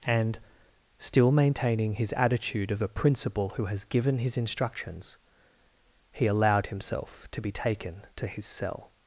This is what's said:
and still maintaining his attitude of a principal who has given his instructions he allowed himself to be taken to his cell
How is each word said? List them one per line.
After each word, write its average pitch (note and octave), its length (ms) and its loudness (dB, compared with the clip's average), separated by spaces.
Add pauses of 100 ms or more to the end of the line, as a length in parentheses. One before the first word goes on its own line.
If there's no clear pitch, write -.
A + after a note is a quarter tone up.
and A2+ 360 0 (580)
still B2+ 340 4
maintaining B2 600 2
his G2+ 220 -2
attitude A#2 580 0
of G2+ 100 -2
a G2 60 0
principal A#2+ 640 0
who A2 160 -4
has G2 180 -4
given B2+ 360 0
his A#2+ 180 -2
instructions A2 800 -6 (920)
he - 140 0
allowed G#2 420 4
himself - 640 -6
to - 100 -6
be G#2 100 -4
taken G2+ 520 -4 (140)
to - 100 -6
his G2+ 200 -8
cell - 460 -6 (160)